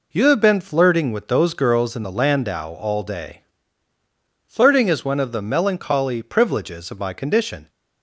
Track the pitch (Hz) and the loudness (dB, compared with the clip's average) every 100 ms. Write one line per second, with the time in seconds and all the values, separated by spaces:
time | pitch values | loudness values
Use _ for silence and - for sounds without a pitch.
0 | _ 147 277 262 214 202 - 156 180 170 | _ 2 4 6 4 2 0 4 4 4
1 | 143 107 - 127 170 - 127 117 120 117 | 0 -4 0 2 2 2 2 2 0 -4
2 | 101 95 143 143 107 85 78 - 110 104 | -6 0 0 0 -2 -6 -8 -6 -4 -4
3 | 95 92 80 - _ _ _ _ _ _ | -4 -8 -10 -16 _ _ _ _ _ _
4 | _ _ _ _ _ - 254 269 214 151 | _ _ _ _ _ 2 4 4 2 0
5 | 135 139 127 117 101 143 196 185 - 143 | -2 -2 -2 -4 -2 -2 -2 -4 -2 -2
6 | 135 120 - - 226 123 92 85 87 101 | -2 -6 -2 0 0 -2 -6 -12 -12 -8
7 | 98 95 139 214 220 82 76 _ _ _ | -8 -6 -2 -2 -2 -12 -16 _ _ _